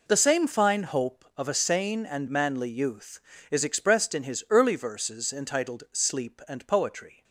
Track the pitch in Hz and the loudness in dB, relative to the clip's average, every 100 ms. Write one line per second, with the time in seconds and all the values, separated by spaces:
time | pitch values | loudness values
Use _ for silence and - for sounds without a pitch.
0 | - 208 277 330 311 - 202 208 180 143 | 2 4 4 4 2 4 4 2 0 0
1 | 127 - _ - 135 139 - 175 202 220 | 0 -4 _ -8 -4 -2 2 0 0 -4
2 | 220 143 135 143 147 131 123 117 139 104 | -6 -6 -2 0 0 0 -4 -2 -4 -4
3 | - - _ - - 147 143 - 196 220 | -16 -20 _ -20 -4 -2 -2 0 2 2
4 | - 151 131 120 - 214 254 170 123 104 | 2 -4 -6 -8 4 4 4 0 -6 -6
5 | - 113 120 139 139 143 127 120 - - | -8 -6 -8 -6 -4 -2 -4 -8 -8 -2
6 | - 135 117 - - 131 - 202 127 - | -2 -2 -6 -12 -12 -12 0 2 2 -6
7 | 82 - _ | -18 -20 _